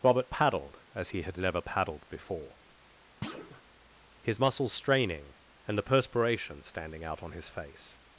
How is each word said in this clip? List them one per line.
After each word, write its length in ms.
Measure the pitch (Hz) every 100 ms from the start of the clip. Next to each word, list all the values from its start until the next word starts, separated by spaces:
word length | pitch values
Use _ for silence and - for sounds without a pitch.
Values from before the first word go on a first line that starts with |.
Robert 280 | 127 123 127
paddled 480 | - 151 95 69 - -
as 140 | 98 90
he 120 | 95
had 160 | 82 87
never 240 | 92 87
paddled 480 | - 101 92 76 -
before, 480 | 80 - 90 73 - - - - - - - 302 339 - - - - - - - -
his 200 | - 107
muscles 320 | 135 - 127
straining 600 | - - 135 110 78 71 - - - -
and 100 | 104
the 60 |
perspiration 800 | - 135 - 120 117 113 - 71
standing 400 | - - 80 78
out 180 | 82 76
on 100 | 85
his 160 | 85 -
face. 520 | - 73 - - - -